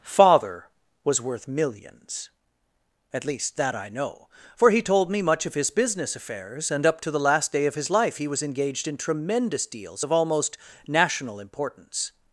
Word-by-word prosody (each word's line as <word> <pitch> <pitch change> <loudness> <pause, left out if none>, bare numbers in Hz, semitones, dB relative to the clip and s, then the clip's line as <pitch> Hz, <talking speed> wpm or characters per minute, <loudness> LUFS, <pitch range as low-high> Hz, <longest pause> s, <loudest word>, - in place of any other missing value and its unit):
Father - - +6 0.4
was 140 -4 +2
worth 120 -2 -7
millions, 135 - -5 0.8
at - - -5
least. - - -3
That - - 0
I - - -8
know, - - -7 0.3
for 245 0 +7
he 225 +2 +4
told 190 -2 +3
me 205 +1 -1
much 160 -3 +2
of - - -6
his 145 -2 +1
business 215 - 0
affairs 150 - -7
and 145 +1 0
up 160 0 +4
to 160 - -4
the 150 - 0
last 145 +1 +3
day 145 0 +1
of 145 - 0
his 150 0 -3
life 220 +4 +2
he 150 -1 -4
was 145 0 -2
engaged 140 0 -3
in 150 -2 -5
tremendous 185 - -1
deals 115 +5 -8
of 150 - -3
almost 160 -2 +2 0.3
national 145 -8 +2
importance." 100 -1 -6
150 Hz, 180 wpm, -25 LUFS, 140-170 Hz, 0.8 s, for